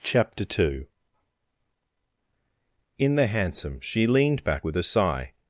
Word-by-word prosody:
Chapter - - 0
two 70 -2 -1 2.1
In 140 +1 +2
the 140 -3 +4
hansom 90 -10 -4
she 115 +10 0
leaned 135 +3 +3
back - - -2
with 80 +1 -5
a 90 - +1
sigh. 85 - +1
105 Hz, 120 wpm, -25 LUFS, -, 2.1 s, the